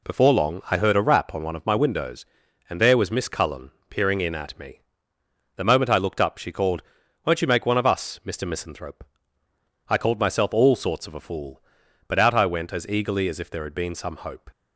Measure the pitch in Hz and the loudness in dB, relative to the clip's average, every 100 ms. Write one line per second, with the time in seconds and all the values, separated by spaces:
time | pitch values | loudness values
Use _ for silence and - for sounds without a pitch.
0 | - - 131 117 76 90 - 92 107 101 | -8 4 6 6 0 -4 -4 0 2 2
1 | 113 139 - 80 80 82 - 107 143 82 | 4 2 0 -6 -6 -4 -2 0 0 -2
2 | 65 62 - _ _ _ _ 87 117 127 | -6 -12 -20 _ _ _ _ 2 4 4
3 | 95 113 - - 82 67 67 _ _ - | 2 -2 -4 -2 -2 -2 -14 _ _ -2
4 | 98 98 87 82 71 - 69 - _ _ | 0 0 -2 -4 -10 -14 -18 -18 _ _
5 | _ _ _ _ _ - 95 131 120 101 | _ _ _ _ _ -4 2 2 4 2
6 | 95 - 87 - - - 95 87 _ _ | 0 0 -2 -2 -12 -2 -2 -2 _ _
7 | _ _ - 165 147 120 120 123 123 - | _ _ -2 0 2 2 2 2 2 0
8 | - - 95 - 90 80 82 73 78 - | -4 -10 -10 -8 -6 -6 -8 -14 -14 -14
9 | - _ _ _ _ _ _ _ _ 107 | -20 _ _ _ _ _ _ _ _ 0
10 | 113 107 101 - 104 107 135 123 95 80 | 2 2 0 0 0 4 4 4 -2 -6
11 | - 76 - 82 69 65 _ _ _ _ | -8 -14 -10 -10 -10 -16 _ _ _ _
12 | _ 90 113 117 98 85 85 92 92 104 | _ 2 4 4 2 0 -4 -8 -4 -2
13 | 104 98 92 80 85 82 78 76 87 87 | -2 -2 -2 -4 -8 -8 -8 -6 -6 -6
14 | 90 78 80 67 - _ _ | -10 -10 -12 -14 -20 _ _